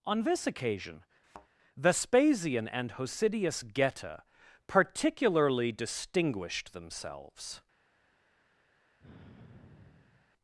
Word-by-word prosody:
On 210 +2 -1
this 350 +3 0
occasion, 95 -10 -5 0.7
Vespasian 180 - +3
and 125 -1 -5
Hosidius 180 - -2
Geta 135 +3 -2 0.4
particularly 175 - +3
distinguished 115 - -3
themselves. 80 -5 -12
135 Hz, 55 wpm, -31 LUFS, -, 0.7 s, Vespasian